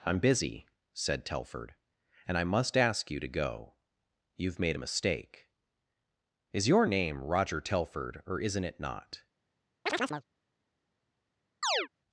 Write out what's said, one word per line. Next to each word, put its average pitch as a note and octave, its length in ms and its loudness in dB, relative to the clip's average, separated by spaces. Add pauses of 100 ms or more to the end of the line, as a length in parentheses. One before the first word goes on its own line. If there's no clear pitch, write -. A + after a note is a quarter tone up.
"I'm F#2 140 2
busy," F#2 460 2 (280)
said C#2+ 320 -2
Telford, A#1+ 480 -6 (540)
"and F2+ 100 0
I F2 60 2
must G#2 340 2
ask A#2+ 340 2
you D2 80 -4
to C#2 80 -6
go. B1 460 -4 (600)
You've F2+ 240 -4
made E2+ 160 2
a D2 40 -2
mistake." - 720 -4 (1040)
"Is G2+ 140 2
your G#3 180 6
name F2 400 2
Roger E2 380 2
Telford, D#2 640 -2
or F#2 140 -4
isn't G2 260 0
it - 140 -8
not?" C2+ 440 -8 (3000)